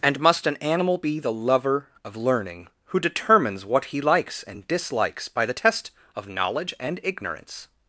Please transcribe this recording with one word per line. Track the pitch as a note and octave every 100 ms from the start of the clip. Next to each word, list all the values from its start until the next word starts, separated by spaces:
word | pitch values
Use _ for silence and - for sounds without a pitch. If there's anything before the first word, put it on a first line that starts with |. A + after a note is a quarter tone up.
And | C#3+ C#3
must | D#3+ E3+ D#3
an | C#3+
animal | D3+ E3 F3+ F3+
be | D3+ D3+
the | C3+
lover | A2+ A#2 C3 C3+ C#3 - _
of | -
learning | G#2+ A#2+ B2 F#2+ F2 E2+ _
who | _ F#3
determines | F3 - - G#3+ A#2+ G2
what | G2 C3
he | - C#3
likes | D3 E3+ - -
and | - G2+ -
dislikes | E3+ - A#2+ F#2 - -
by | -
the | A2+
test | B2 A2+ - - _ _ -
of | G2+
knowledge | F#2 F#2 B2+ F3+ -
and | C3 F3
ignorance? | F#3 F#3+ C3+ D2+ - - - _